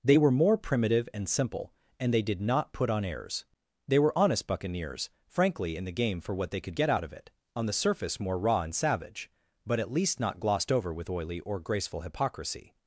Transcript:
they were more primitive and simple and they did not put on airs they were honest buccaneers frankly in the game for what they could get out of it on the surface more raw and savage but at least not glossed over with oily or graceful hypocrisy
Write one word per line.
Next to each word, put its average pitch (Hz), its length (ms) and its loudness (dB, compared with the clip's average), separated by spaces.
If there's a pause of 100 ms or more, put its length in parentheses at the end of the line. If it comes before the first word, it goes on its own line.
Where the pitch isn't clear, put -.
they 139 140 8
were 147 140 6
more 170 260 6
primitive 117 560 2
and 101 160 -4
simple - 440 -2 (260)
and 123 120 0
they 113 120 4
did 98 180 -2
not 123 320 0
put 127 160 -2
on 107 160 0
airs 64 400 -8 (420)
they 135 120 6
were 151 200 4
honest 160 300 2
buccaneers 90 640 -4 (180)
frankly 104 480 0
in 87 80 -6
the 92 80 -6
game 98 300 0
for - 120 -6
what 92 180 -2
they 95 100 -4
could 90 160 -8
get 147 140 0
out 104 140 0
of 76 100 -10
it - 180 -18 (240)
on 117 100 -2
the 104 80 -2
surface - 460 -2
more 92 180 0
raw 101 240 2
and 80 140 -6
savage - 560 -2 (340)
but 113 140 0
at 104 120 -4
least 180 280 0
not 101 200 -2
glossed 104 320 0
over 92 220 0
with 82 160 -6
oily 87 300 -4
or 101 200 -6
graceful 90 420 -4
hypocrisy - 760 -6 (100)